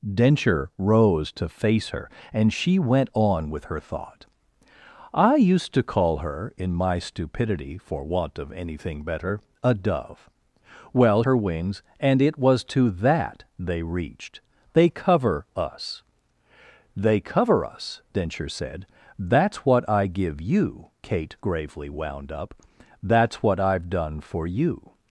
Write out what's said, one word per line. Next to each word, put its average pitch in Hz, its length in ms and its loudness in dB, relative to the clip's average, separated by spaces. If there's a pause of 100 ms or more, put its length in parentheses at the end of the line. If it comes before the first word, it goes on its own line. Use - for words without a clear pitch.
Densher 107 760 2
rose 98 540 4
to 87 140 -6
face 110 420 -2
her, - 200 -10 (240)
and 110 180 4
she 185 280 0
went 131 340 2
on 92 380 0
with 76 140 -8
her 80 140 -8
thought. - 460 -12 (880)
"I 220 220 4
used 185 380 4
to 127 100 4
call 85 340 0
her, 76 400 -8
in 92 160 -4
my 90 240 0
stupidity 85 800 -6
for 71 260 -8
want 82 360 -4
of 73 120 -10
anything 80 520 -10
better 85 380 -6 (220)
a 123 120 2
dove. 92 520 -6 (640)
Well 117 320 4
her 131 120 2
wings, 92 480 -2 (160)
and 135 220 2
it 147 160 2
was 131 340 2
to 127 180 2
THAT 110 540 -2 (160)
they 85 240 -4
reached. 82 560 -8 (320)
They 170 180 6
cover 127 560 0 (120)
us." - 460 -8 (920)
"They 107 240 2
cover 175 460 0
us," - 360 -14 (120)
Densher 82 340 -4
said. 69 400 -10 (320)
"That's 131 460 0
what 123 240 4
I 101 180 2
give 87 320 -4
you," 101 480 -2 (140)
Kate 82 400 -6
gravely 78 480 -6
wound 71 420 -8
up. 78 220 -10 (500)
"That's 117 400 4
what 98 160 2
I've 95 300 0
done 78 320 -4
for 82 260 -6
you." 113 460 -4 (180)